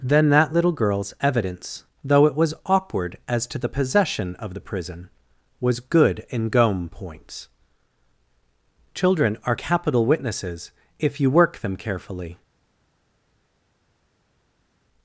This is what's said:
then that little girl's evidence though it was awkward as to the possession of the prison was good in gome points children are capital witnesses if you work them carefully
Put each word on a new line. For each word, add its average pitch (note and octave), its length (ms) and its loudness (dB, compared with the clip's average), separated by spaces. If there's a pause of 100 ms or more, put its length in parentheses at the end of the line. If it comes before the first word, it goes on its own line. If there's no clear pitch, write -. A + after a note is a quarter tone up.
then D3 280 2
that D3 220 4
little E3+ 200 2
girl's G2+ 500 -2
evidence G#2+ 640 -4 (200)
though C#3+ 220 6
it C#3 100 2
was D#3 200 0 (100)
awkward G#2 520 -2 (100)
as A#2+ 200 -2
to - 120 -8
the - 100 -4
possession C3 680 -2
of G2 160 -10
the F#2 80 -10
prison F2+ 480 -8 (500)
was B2 200 0
good B2+ 500 2
in A2+ 200 -4
gome G#2 400 2
points - 580 -16 (1500)
children D#3 500 2
are A#2+ 100 0
capital B2+ 540 0
witnesses G#2+ 680 -2 (280)
if C#3+ 200 -2
you C3+ 120 2
work D#3+ 280 4
them G2 160 -4
carefully F2+ 600 -8 (2750)